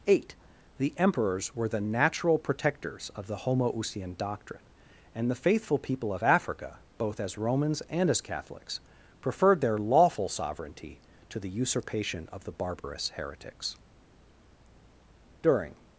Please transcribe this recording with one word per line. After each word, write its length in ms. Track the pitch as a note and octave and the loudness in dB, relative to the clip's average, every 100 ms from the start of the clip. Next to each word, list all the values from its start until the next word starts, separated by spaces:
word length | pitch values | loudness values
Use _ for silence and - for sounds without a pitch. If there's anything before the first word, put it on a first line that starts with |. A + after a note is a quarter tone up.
| - | 6
Eight, 280 | F#3+ - - - - - - | 4 4 -20 -20 -20 -20 -4
The 160 | C3+ - | -4 4
emperors 560 | A2 B2+ G#2 F#2 - | 2 4 0 0 -4
were 160 | A#2 A2+ | -4 -2
the 120 | G#2+ | 0
natural 580 | G#2 A#2 D3+ - E3+ D#3 | 0 2 2 2 2 2
protectors 720 | - C3+ D3+ - - - - | 2 0 0 0 -10 -10 -12
of 140 | - G2+ | -10 -8
the 100 | G#2 | -4
Homoousian 800 | - C3 B2 A2+ G#2+ G#2 F#2 F2+ | 0 2 2 -2 -6 -6 -8 -6
doctrine; 460 | G2+ G#2 - - - - - - - | -6 -6 -10 -16 -16 -20 -20 -20 -12
and 160 | A2+ A#2+ | -2 -2
the 140 | A#2+ | 2
faithful 340 | F3 G#3+ - C#3+ | 2 2 2 -2
people 340 | - B2+ G#2+ | 0 -4 -2
of 120 | F#2 | 0
Africa, 560 | A#2+ E3+ - E2 - - - - | 4 4 2 -8 -10 -14 -20 -4
both 240 | A2 G2+ | -4 -2
as 160 | G2 G#2 | -6 -2
Romans 460 | A2+ C3 D3 D3+ - | 0 2 0 -2 -4
and 200 | D#3+ F3+ | 0 2
as 120 | A#2+ | 0
Catholics, 580 | - D#2 - - - - - - - - | -2 -8 -8 -16 -12 -14 -14 -20 -20 -6
preferred 400 | C3+ - F#3+ F3+ | -6 4 4 6
their 160 | B2+ G#2+ | 2 0
lawful 540 | G#2 C#3 F3 - F#2 | 4 6 6 4 -4
sovereignty 720 | - D#2 D#2 D2+ - D#2 - - - - | -4 -6 -6 -10 -12 -16 -16 -20 -20 -10
to 100 | A2 | -8
the 120 | F#2+ | -6
usurpation 800 | G2 B2+ B2 - A2 G2+ F2 D#2+ | -2 0 -2 -2 -4 -4 -6 -10
of 120 | F#2+ | -10
the 80 | - | -12
Barbarous 580 | E2+ F2+ E2+ C#2 C#2+ - | -4 -4 -4 -8 -6 -8
heretics. 680 | - C#2+ D2 - - - - - - - - - - - - - - - - - - - - | -6 -10 -10 -16 -10 -12 -12 -20 -20 -20 -20 -20 -20 -20 -20 -20 -20 -20 -20 -20 -20 -20 2
During. 340 | E3 B2 D2+ - - | 4 4 0 -12 -20